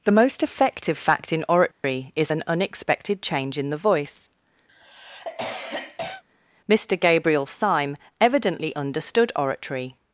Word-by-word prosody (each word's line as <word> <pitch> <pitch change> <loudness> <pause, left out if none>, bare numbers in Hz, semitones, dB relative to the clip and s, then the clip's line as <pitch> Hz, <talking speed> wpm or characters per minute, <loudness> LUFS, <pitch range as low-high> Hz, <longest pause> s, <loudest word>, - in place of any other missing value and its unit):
The 215 +1 +7
most 265 +6 +1
effective 265 - 0
fact 155 +1 +1
in 160 -1 -1
oratory 135 -6 +1
is 155 0 +1
an 155 +1 -2
unexpected 195 +3 -1
change 135 -4 -2
in 140 0 -3
the 150 +1 -5
voice. 155 -9 +2 2.4
Mister 215 -3 +3
Gabriel 165 -4 +4
Syme 145 -7 0 0.2
evidently 215 - +2
understood 155 - +1
oratory. 130 -2 -4
160 Hz, 110 wpm, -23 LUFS, 145-205 Hz, 2.4 s, The